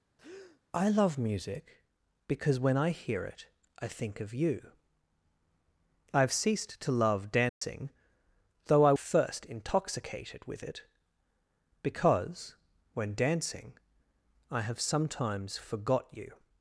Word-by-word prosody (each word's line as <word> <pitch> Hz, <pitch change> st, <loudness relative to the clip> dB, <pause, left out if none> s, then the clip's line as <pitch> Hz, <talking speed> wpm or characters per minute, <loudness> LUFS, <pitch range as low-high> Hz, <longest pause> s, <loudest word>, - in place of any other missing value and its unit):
'I 190 Hz, +4 st, +2 dB
love 200 Hz, -7 st, +4 dB
music, 105 Hz, -7 st, -5 dB, 0.5 s
because 145 Hz, -1 st, +1 dB
when 130 Hz, +1 st, +3 dB
I 160 Hz, +5 st, +3 dB
hear 460 Hz, -, -4 dB
it 475 Hz, -2 st, -13 dB, 0.3 s
I -, -, -5 dB
think 110 Hz, -3 st, -8 dB
of 110 Hz, +1 st, -8 dB
you. 150 Hz, +3 st, -1 dB, 1.4 s
I 140 Hz, -, +6 dB
have 130 Hz, -1 st, +4 dB
ceased 215 Hz, +4 st, +1 dB
to 140 Hz, -, -1 dB
love 105 Hz, -4 st, +2 dB
dancing, 120 Hz, +3 st, 0 dB, 0.8 s
though 150 Hz, -1 st, +8 dB
I 140 Hz, -, +9 dB
first -, -, +1 dB
intoxicated -, -, -4 dB
with -, -, -10 dB
it, -, -, -11 dB, 1.0 s
because, -, -, +1 dB, 0.4 s
when 105 Hz, -3 st, -4 dB
dancing, 155 Hz, +8 st, -1 dB, 0.7 s
I 120 Hz, -, -1 dB
have 120 Hz, +1 st, -5 dB
sometimes 115 Hz, -11 st, -1 dB
forgot 115 Hz, +3 st, -1 dB
you. -, -, -13 dB
130 Hz, 115 wpm, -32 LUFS, 110-155 Hz, 1.4 s, I